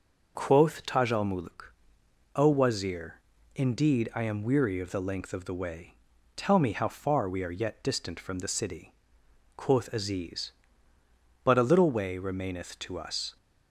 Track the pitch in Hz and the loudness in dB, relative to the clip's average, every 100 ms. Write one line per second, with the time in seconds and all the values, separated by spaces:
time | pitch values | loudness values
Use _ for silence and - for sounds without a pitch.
0 | _ _ _ - - 139 160 - - 131 | _ _ _ -12 4 6 6 2 -4 0
1 | 120 113 101 92 85 - - _ _ _ | 0 0 0 -4 -8 -16 -20 _ _ _
2 | _ _ _ - 147 139 127 107 95 87 | _ _ _ 2 4 6 2 2 -4 -6
3 | 80 - _ _ _ - 131 113 151 127 | -10 -18 _ _ _ -2 -2 2 2 2
4 | 110 117 113 107 107 143 120 92 92 104 | 0 -4 -4 -4 0 2 2 -2 -4 -4
5 | 95 95 - 95 90 90 87 82 - _ | -4 -6 -6 -10 -8 -6 -6 -8 -16 _
6 | _ _ _ - - 196 127 95 110 - | _ _ _ -8 2 4 4 0 -4 -2
7 | - 147 98 92 90 90 110 - 135 - | 0 0 0 -4 -4 -4 -6 -4 -4 -4
8 | - 82 - 92 95 - 101 85 - _ | -8 -10 -8 -6 -4 -4 -6 -8 -16 _
9 | _ _ _ _ _ - - 131 - 117 | _ _ _ _ _ -8 2 2 2 -6
10 | 101 95 85 - - _ _ _ _ _ | -4 -6 -6 -10 -12 _ _ _ _ _
11 | _ _ _ _ - 123 120 180 170 113 | _ _ _ _ 4 4 6 6 6 2
12 | 95 92 95 95 95 90 - - - 87 | -4 -4 -4 -4 -4 -6 -10 -14 -10 -10
13 | 78 - - - _ _ _ | -8 -8 -8 -14 _ _ _